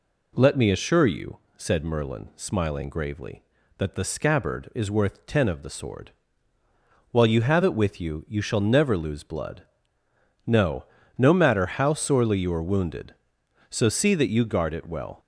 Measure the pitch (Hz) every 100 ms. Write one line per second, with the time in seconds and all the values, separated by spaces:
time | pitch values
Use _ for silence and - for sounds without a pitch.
0 | _ _ _ - 135 139 110 92 - 170
1 | 131 62 50 - _ _ - 87 80 78
2 | 69 58 53 - - 101 80 71 69 82
3 | 73 69 55 - _ _ _ _ 98 -
4 | 95 - 151 156 82 64 - - 98 107
5 | 98 - - 151 120 76 71 - 62 50
6 | - _ _ _ _ _ _ _ _ _
7 | _ 120 117 113 117 165 185 107 101 -
8 | 82 76 - 104 - 107 101 131 147 95
9 | 78 76 - 78 - - _ _ _ _
10 | _ _ _ _ - 113 90 65 - _
11 | _ - 127 185 156 101 90 - 139 156
12 | - 135 117 101 90 82 85 98 87 60
13 | - - _ _ _ _ _ - 117 -
14 | 208 185 131 113 113 98 82 80 - 80
15 | 52 -